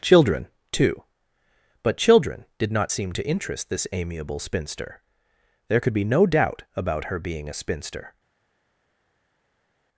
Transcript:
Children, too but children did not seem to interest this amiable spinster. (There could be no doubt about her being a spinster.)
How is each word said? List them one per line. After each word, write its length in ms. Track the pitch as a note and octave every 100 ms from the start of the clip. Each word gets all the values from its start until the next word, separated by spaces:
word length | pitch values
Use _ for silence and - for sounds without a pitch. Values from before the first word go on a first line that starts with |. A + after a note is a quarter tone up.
Children, 460 | - F3+ B2+ C#2 - _ _
too 320 | - A#2+ - _ _ _ _ _ _ _ _
but 140 | A2+ -
children 480 | - A3+ A#2 A#1+ - _
did 120 | G#2+
not 220 | A2 G2
seem 220 | - F#2+
to 160 | E2+ -
interest 420 | - - C#2 -
this 160 | F#2+ -
amiable 480 | F#2+ E2+ E2 D2+ D2
spinster. 600 | - F2+ D2 - - - _ _ _ _ _ _ _
(There 120 | A2+
could 140 | B2+
be 120 | G#2
no 220 | G#2 C3+ G3
doubt 380 | D#3 A2 - -
about 320 | - F2+ D#2 -
her 120 | F2+
being 320 | F2 D#2 D2
a 40 |
spinster.) 600 | - - D#2+ - - - _ _ _ _ _ _ _ _ _ _ _ _ _ _ _ _ _ _